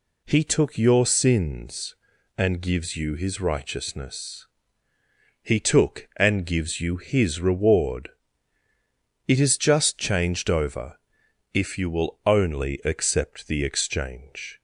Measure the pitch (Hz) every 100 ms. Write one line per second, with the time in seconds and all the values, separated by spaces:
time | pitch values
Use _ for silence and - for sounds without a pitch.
0 | _ _ - - 156 - 147 - 117 123
1 | 123 - 127 117 80 62 58 - - _
2 | _ _ _ - 95 87 90 87 82 82
3 | 78 76 95 95 90 76 - 67 - 76
4 | 65 - - - _ _ _ _ _ _
5 | _ _ _ _ - 110 - 143 78 -
6 | - - 101 101 85 85 78 - 85 90
7 | - 135 98 78 90 90 107 101 69 62
8 | 65 _ _ _ _ _ _ _ _ _
9 | _ _ - 131 139 - - 147 - -
10 | - 95 87 87 - 82 73 - 64 -
11 | _ _ _ _ _ - 95 - 90 82
12 | 82 _ 104 104 90 71 69 67 - -
13 | - - 71 - - 76 69 - - 82
14 | 67 64 - - - -